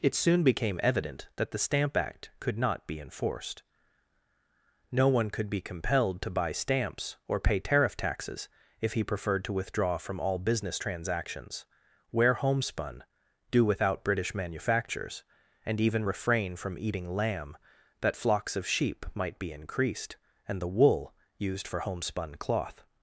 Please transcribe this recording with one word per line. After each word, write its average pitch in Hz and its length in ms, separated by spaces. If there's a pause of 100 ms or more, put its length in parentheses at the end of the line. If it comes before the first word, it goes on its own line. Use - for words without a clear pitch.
It 139 140
soon 170 280
became 113 380
evident 82 540
that - 160
the - 80
Stamp 143 360
Act - 440
could 107 180
not 117 300
be 78 120
enforced. - 600 (1300)
No 127 160
one 120 220
could 104 180
be 101 140
compelled 95 640
to 101 80
buy 87 200
stamps - 680 (100)
or 104 120
pay 98 200
tariff 143 360
taxes - 540 (320)
if 110 120
he 110 100
preferred 98 420
to 107 80
withdraw 95 440
from 95 220
all 92 200
business 101 400
transactions, 85 880 (480)
wear 120 220
homespun, 127 680 (480)
do 120 140
without 101 400
British 98 280
manufactures, 90 920 (420)
and 110 160
even 110 240
refrain 101 540
from 92 200
eating 90 380
lamb 92 420 (440)
that 107 160
flocks 104 400
of 95 100
sheep - 480
might 92 240
be 82 140
increased 78 640 (320)
and 98 120
the 90 80
wool 92 460 (240)
used 95 300
for 87 120
homespun 85 540
cloth. - 500 (200)